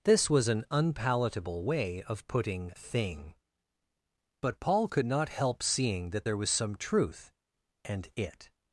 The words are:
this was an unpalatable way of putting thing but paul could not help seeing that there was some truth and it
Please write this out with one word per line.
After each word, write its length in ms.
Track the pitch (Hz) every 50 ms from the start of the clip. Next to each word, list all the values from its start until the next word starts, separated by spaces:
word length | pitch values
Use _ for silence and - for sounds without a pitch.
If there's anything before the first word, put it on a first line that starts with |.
| _
this 260 | 202 220 208 - -
was 180 | 151 135 113
an 180 | 113 113 107 - _
unpalatable 920 | 139 147 156 165 147 - 110 127 123 123 123 113 - 104 87 90 85 87 90
way 380 | 117 160 156 107 90 90 90 -
of 240 | - 113 104 -
putting 440 | - - 123 110 110 95 90 90 87
thing 680 | 87 - - - - 120 110 92 82 73 73 76 - _ _ _ _ _ _ _ _ _ _ _ _ _ _ _ _ _ _ _ _ _
but 180 | - 127 - _
paul 280 | - 170 185 214 226
could 180 | 202 - 147
not 260 | 123 120 135 147 156 -
help 340 | - - 143 127 120 -
seeing 480 | - - - - 131 117 98 90 87 87
that 160 | 87 107 -
there 140 | 113 107
was 120 | 101 107 -
some 260 | - - 117 107 104
truth 560 | - - - 208 214 131 80 - - - - _ _ _ _ _ _ _ _ _ _ _
and 260 | - 104 95 90 - _
it 340 | - 104 82 - _ - - _ _ _ _